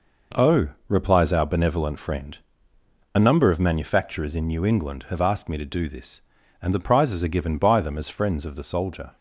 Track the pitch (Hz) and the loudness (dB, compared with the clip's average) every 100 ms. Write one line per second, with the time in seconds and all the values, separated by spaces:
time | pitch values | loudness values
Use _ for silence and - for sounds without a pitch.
0 | _ _ _ - 131 165 76 - _ 98 | _ _ _ 0 4 4 0 -6 _ 0
1 | - 92 82 85 73 82 85 82 76 71 | 4 4 6 2 2 2 2 0 -4 -4
2 | - 73 69 73 _ _ _ _ _ _ | -6 -6 -8 -16 _ _ _ _ _ _
3 | _ 101 107 160 117 82 90 82 73 98 | _ 2 4 6 4 4 2 0 0 -2
4 | - - 76 80 80 80 98 113 73 69 | -2 -8 -4 -4 -2 -2 0 0 -2 -10
5 | - 85 90 104 - 78 71 87 80 65 | -10 -2 0 0 -4 -8 -6 -6 -6 -8
6 | - - _ _ _ _ 90 95 - 123 | -14 -18 _ _ _ _ -4 -2 2 2
7 | 147 90 85 87 82 78 98 113 76 76 | 2 0 -2 -2 -2 2 4 2 0 -6
8 | 76 - 104 78 76 73 - 87 95 - | -8 -4 -2 -2 -6 -8 -6 -4 -6 -8
9 | 65 _ | -16 _